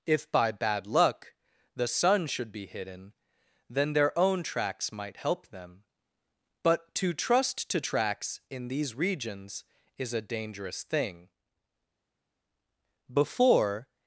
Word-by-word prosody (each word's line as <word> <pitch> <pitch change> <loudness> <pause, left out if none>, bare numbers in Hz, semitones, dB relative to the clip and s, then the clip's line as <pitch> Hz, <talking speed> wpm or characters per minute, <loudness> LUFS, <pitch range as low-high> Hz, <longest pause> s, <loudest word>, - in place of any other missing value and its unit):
If 155 -2 +1
by 115 -1 +4
bad 105 -1 -2
luck - - +3 0.4
the 120 0 0
sun 180 +3 +4
should 120 -6 -4
be 105 -2 -9
hidden, 95 +2 -11 0.5
then 140 +4 0
their 145 +2 +3
own 190 0 +4
tracks - - -2
might - - -9
help - - -2
them. 90 +1 -16 0.8
But 165 0 +2
to 180 -3 +1
trust 255 +5 +2
to 175 - +2
tracks 110 -8 -1
in 125 -2 -8
these 135 -2 -3
regions 115 - -3 0.3
is 125 -3 -4
a 115 - -1
dangerous 110 -4 -6
thing. 95 - -3 1.8
Before 135 - +4
125 Hz, 125 wpm, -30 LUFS, 105-160 Hz, 1.8 s, by